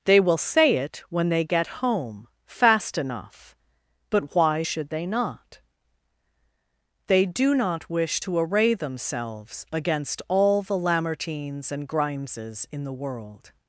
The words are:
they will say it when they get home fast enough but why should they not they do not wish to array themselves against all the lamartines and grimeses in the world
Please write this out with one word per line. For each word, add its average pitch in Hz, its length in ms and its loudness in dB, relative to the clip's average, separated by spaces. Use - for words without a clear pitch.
they 196 140 10
will 180 180 4
say 294 400 4
it 135 320 -6
when 170 200 2
they 165 140 2
get 165 240 0
home 127 600 -4
fast - 520 2
enough 131 580 -6
but 190 260 0
why 160 280 4
should 156 300 -4
they 160 160 -4
not 190 540 -6
they 190 180 4
do 269 300 0
not 185 340 -2
wish 165 320 -2
to 175 200 -2
array 208 360 2
themselves 120 960 -8
against 156 560 -4
all 202 360 2
the 196 140 -4
lamartines 160 920 -4
and 143 160 -6
grimeses 139 840 -4
in 143 120 -8
the 139 100 -6
world 123 600 -10